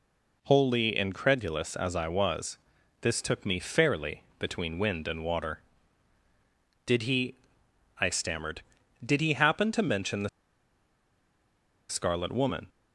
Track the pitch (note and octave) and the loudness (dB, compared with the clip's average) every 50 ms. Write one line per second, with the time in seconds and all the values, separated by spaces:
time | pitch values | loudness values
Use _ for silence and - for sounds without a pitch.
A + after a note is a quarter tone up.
0 | _ _ _ _ _ _ _ _ _ - C#3 C#3 C#3 C3 B2 A#2+ A2+ A2 - - | _ _ _ _ _ _ _ _ _ 4 6 6 6 4 2 2 2 2 2 0
1 | G2 G2 F2+ - - C3+ C#3 B2+ G2+ E2+ D#2 D2+ D#2+ - - - F#2 F2+ F2 F2 | 0 -2 -2 0 2 2 2 4 0 -2 -2 -2 -4 -4 -4 -4 -4 -2 -2 -2
2 | E2 D#2+ E2+ G2 G2+ F2+ D#2+ - - - - _ _ _ _ _ _ _ _ _ | -2 -2 0 0 2 2 0 -4 -6 -10 -12 _ _ _ _ _ _ _ _ _
3 | - A#2 - - - - C3 - - G#2 F#2 F2+ - - - - D#3+ D3+ A2 D#2+ | -2 0 0 0 -2 -2 -4 -2 -2 -2 -2 -2 -4 0 2 2 4 4 2 -2
4 | D2 D2+ - - - _ _ _ - F2 - - F2 E2 D#2+ E2+ G#2 G#2+ F#2 D#2+ | -4 -6 -8 -10 -16 _ _ _ -6 -6 -4 -4 -4 -4 -2 0 0 0 0 -2
5 | D#2 E2 D#2+ D#2+ D#2+ E2 E2+ E2 D#2+ D#2+ D#2 - _ _ _ _ _ _ _ _ | -4 -6 -6 -4 -2 -2 -2 -2 -4 -6 -8 -10 _ _ _ _ _ _ _ _
6 | _ _ _ _ _ _ _ _ _ _ _ _ _ _ _ _ _ - B2 A#2+ | _ _ _ _ _ _ _ _ _ _ _ _ _ _ _ _ _ 2 2 2
7 | A2 B2+ C3+ B2+ B2+ A#2 - _ _ _ _ _ _ _ _ _ _ _ _ - | 2 0 0 0 -2 -4 -8 _ _ _ _ _ _ _ _ _ _ _ _ -2
8 | G2 F2+ - - - F2+ E2 D#2+ D#2 D#2 D#2 - - _ _ _ _ _ _ _ | -2 0 0 -2 -4 -4 -6 -4 -6 -8 -8 -10 -14 _ _ _ _ _ _ _
9 | B2+ A2+ C#3+ C#3 D#3+ D#3+ C#3+ B2 D3+ D3+ D#3+ - G#3 A3 A3 - F3 D3 A2 G2 | -2 0 0 2 2 0 2 4 4 4 4 4 0 0 0 0 0 2 0 0
10 | G2 - - G2+ G2+ G2 _ _ _ _ _ _ _ _ _ _ _ _ _ _ | 0 -4 -4 -4 -4 -4 _ _ _ _ _ _ _ _ _ _ _ _ _ _
11 | _ _ _ _ _ _ _ _ _ _ _ _ _ _ _ _ _ - - - | _ _ _ _ _ _ _ _ _ _ _ _ _ _ _ _ _ -8 -8 -2
12 | - F#2 E2+ F2 F2 E2+ - A#2 C#3 B2+ F2+ - F#2+ - _ _ _ _ | 0 0 0 0 -2 -2 0 0 0 0 -2 -4 -8 -14 _ _ _ _